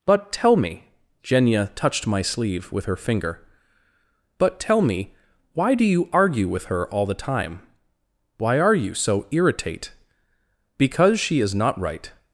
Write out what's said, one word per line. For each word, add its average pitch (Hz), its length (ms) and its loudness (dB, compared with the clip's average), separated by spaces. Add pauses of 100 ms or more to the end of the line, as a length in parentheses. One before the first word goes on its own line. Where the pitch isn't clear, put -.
But 202 260 2
tell 240 240 4
me" 95 320 -2 (340)
Genya 117 540 2
touched - 300 -2
my 101 160 0
sleeve 95 500 -4
with 98 140 -4
her 95 100 -2
finger 85 500 -4 (920)
"but - 200 0
tell 220 240 2
me, 101 320 -2 (380)
why 214 220 0
do 233 100 2
you 175 280 2
argue 156 360 2
with 90 180 -4
her 90 220 -4
all 101 180 0
the 98 80 -4
time? 95 480 -6 (760)
Why 117 200 0
are 196 160 2
you 117 200 -2
so 101 360 -2
irritate?" 151 600 -2 (840)
"Because 180 420 2
she 151 200 -2
is 101 140 0
not 107 240 0
right." 80 340 -8 (220)